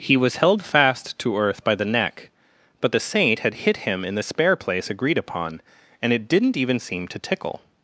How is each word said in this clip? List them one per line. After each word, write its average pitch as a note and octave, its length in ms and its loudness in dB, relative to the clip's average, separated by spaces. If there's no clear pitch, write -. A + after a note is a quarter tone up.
He C3+ 160 2
was B2+ 200 2
held F#3 260 4
fast - 560 2
to A2 180 0
earth G#2 260 0
by A2 120 4
the G2+ 100 -2
neck, G#2+ 460 -2
but B2 120 0
the A#2 80 2
Saint C#3 420 0
had A2 120 0
hit - 240 0
him F#2 260 -4
in F#2+ 120 -4
the G#2 80 -2
spare E3+ 340 0
place - 320 -4
agreed B2+ 300 -2
upon, E2 420 -6
and A#2+ 100 0
it A#2 160 0
didn't G3+ 300 2
even B2+ 240 0
seem F2+ 280 -8
to - 100 -10
tickle. - 420 -6